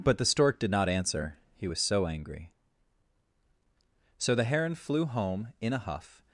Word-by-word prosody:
But 130 - +5
the 125 - -1
Stork 140 0 +5
did 110 -4 -1
not 100 -2 +3
answer, 80 -5 -1 0.2
he - - -7
was 85 0 -1
so 100 -4 +2
angry. 80 +1 -10 1.6
So 125 - +2
the 120 -1 +2
Heron 160 +5 +1
flew 155 +2 -1
home 110 - -3
in 115 +3 -2
a - - 0
huff. 110 - -10
105 Hz, 170 wpm, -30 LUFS, 90-130 Hz, 1.6 s, But